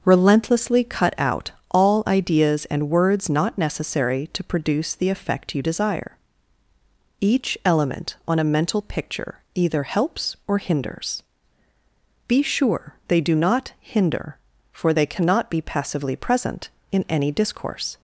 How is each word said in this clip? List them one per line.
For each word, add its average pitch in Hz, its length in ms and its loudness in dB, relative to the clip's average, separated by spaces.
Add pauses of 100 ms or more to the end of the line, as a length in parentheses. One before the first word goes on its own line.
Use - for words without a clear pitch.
Relentlessly 220 800 4
cut 190 340 -2
out 120 340 -2 (200)
all 202 360 4
ideas 156 580 2
and 147 240 -2
words 185 400 2
not 165 280 0
necessary 139 760 -2
to - 100 -8
produce 156 520 -2
the 185 140 -2
effect - 440 -6
you 139 80 -4
desire. 170 560 -4 (1040)
Each 220 440 0
element 156 520 0 (100)
on 160 120 0
a 156 40 2
mental 156 380 0
picture - 600 -10 (140)
either 165 280 0
helps - 520 -4 (120)
or 202 100 0
hinders. - 640 -4 (1040)
Be 254 140 4
sure - 540 -2 (140)
they 170 120 4
do 160 140 2
not 190 440 0
hinder, - 580 -2 (340)
for 160 220 0
they 151 120 4
cannot 180 460 0
be 160 100 -2
passively 143 540 -6
present - 540 -4 (220)
in 190 180 0
any 147 220 0
discourse. - 680 -6 (200)